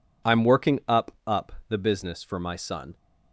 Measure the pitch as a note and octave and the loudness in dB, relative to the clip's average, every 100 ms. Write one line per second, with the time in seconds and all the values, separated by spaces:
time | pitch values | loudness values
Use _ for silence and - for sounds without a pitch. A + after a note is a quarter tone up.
0 | _ _ A#2 A2+ A#2 C3 - C#3 - A#2 | _ _ 2 4 6 4 4 0 2 0
1 | - _ - G2+ - - - G#2+ G#2+ G2 | 0 _ -4 -4 -4 -18 -6 -2 0 -2
2 | F#2 E2 - F#2 F2 F2 - E2+ C#2 - | -4 -10 -10 -8 -6 -8 -8 -10 -10 -20
3 | _ _ _ | _ _ _